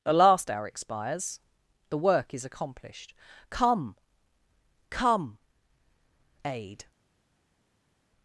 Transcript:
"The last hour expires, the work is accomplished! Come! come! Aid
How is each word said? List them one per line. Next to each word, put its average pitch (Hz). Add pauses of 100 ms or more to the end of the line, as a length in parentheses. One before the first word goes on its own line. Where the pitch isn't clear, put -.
"The 156
last 180
hour 107
expires, 117 (520)
the 156
work 160
is 127
accomplished! - (380)
Come! 214 (920)
come! 196 (1040)
Aid 117 (1400)